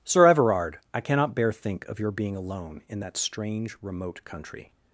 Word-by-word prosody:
Sir 180 -1 +8
Everard, 110 - +4
I - - -2
cannot 145 +1 +1
bear 115 -2 +2
think 105 -4 -8
of 105 - -10
your 105 0 -2
being 105 -1 -4
alone 90 -5 -9
in 105 -2 -8
that 95 -2 -10
strange, 110 0 -3
remote 90 -3 -9
country. - - -14
105 Hz, 180 wpm, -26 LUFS, 95-115 Hz, -, Sir